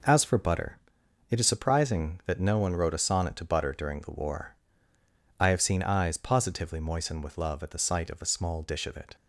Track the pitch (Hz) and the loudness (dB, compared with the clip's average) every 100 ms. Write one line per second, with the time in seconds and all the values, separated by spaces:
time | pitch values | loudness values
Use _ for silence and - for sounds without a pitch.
0 | - 147 - 113 - 85 - - _ _ | 6 6 6 2 2 0 -2 -12 _ _
1 | _ _ _ 117 120 - - 139 143 95 | _ _ _ 0 2 2 4 4 4 0
2 | 80 87 - 90 95 107 95 87 82 82 | -2 -6 -4 0 2 4 2 2 0 0
3 | - 95 87 - 80 82 73 69 76 71 | 2 2 0 -4 0 2 2 -4 -6 -6
4 | - 73 73 73 - _ _ _ _ _ | -8 -6 -4 -4 -10 _ _ _ _ _
5 | _ _ _ _ 92 92 - 95 92 98 | _ _ _ _ 2 4 2 2 2 2
6 | 87 - - 127 98 85 - 80 80 82 | 0 -4 0 0 0 -6 -8 -6 -4 -4
7 | - 82 73 - 80 73 78 85 - 87 | -4 -6 -8 -4 -4 -4 -8 -4 -2 -2
8 | - - - - 85 82 76 78 80 - | -2 -6 -6 -2 -2 -4 -4 -6 -6 -10
9 | - - | -16 -20